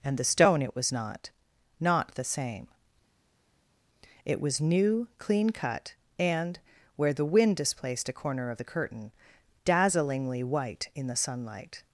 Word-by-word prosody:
And 140 Hz, -1 st, -2 dB
the 125 Hz, -, -2 dB
stone 160 Hz, +5 st, +7 dB
it 130 Hz, -, -5 dB
was 125 Hz, +1 st, +1 dB
not 115 Hz, -4 st, -7 dB, 0.5 s
not 170 Hz, 0 st, +2 dB
the 130 Hz, -, -6 dB
same. 125 Hz, -6 st, -4 dB, 1.6 s
It -, -, -2 dB
was 145 Hz, -2 st, 0 dB
new, 200 Hz, +9 st, +3 dB
clean 215 Hz, +1 st, +2 dB
cut, -, -, -6 dB, 0.3 s
and, 175 Hz, 0 st, 0 dB, 0.4 s
where 145 Hz, 0 st, +2 dB
the 150 Hz, +1 st, -1 dB
wind 210 Hz, +6 st, +5 dB
displaced 130 Hz, -5 st, -2 dB
a -, -, -5 dB
corner 130 Hz, -4 st, -5 dB
of 120 Hz, -, -10 dB
the 120 Hz, -, -9 dB
curtain, 115 Hz, -10 st, -6 dB, 0.5 s
dazzlingly 145 Hz, -9 st, +2 dB
white 135 Hz, +1 st, -3 dB
in 135 Hz, -3 st, -7 dB
the 120 Hz, 0 st, -6 dB
sunlight. 120 Hz, -5 st, -4 dB
145 Hz, 145 wpm, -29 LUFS, 125-175 Hz, 1.6 s, stone